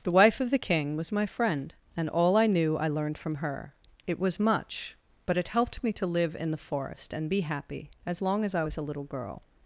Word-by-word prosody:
The 180 - 0
wife 205 +7 +8
of 255 - 0
the 275 - +4
king 160 - +1
was 165 +1 -3
my 210 0 +2
friend, 170 - -1 0.2
and 165 -2 -1
all 175 +5 +4
I 225 +1 +7
knew 165 -6 +3
I 160 - 0
learned 150 0 -2
from 160 -2 -4
her. 145 -1 -6 0.3
It 170 -3 -1
was 185 0 0
much, 220 +1 0 0.3
but 180 -1 +1
it 180 - 0
helped 235 +3 0
me 230 - +2
to 195 -2 -2
live 170 -2 0
in 160 0 -2
the 155 - -2
forest 140 -2 -6
and 155 0 -3
be 195 +2 +2
happy, 150 -2 -6
as 175 +1 -3
long 195 +3 +1
as 195 -2 -1
I 165 - +2
was 155 0 -2
a 155 - -4
little 145 -1 -6
girl. 135 -3 -8
170 Hz, 240 wpm, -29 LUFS, 155-195 Hz, 0.3 s, wife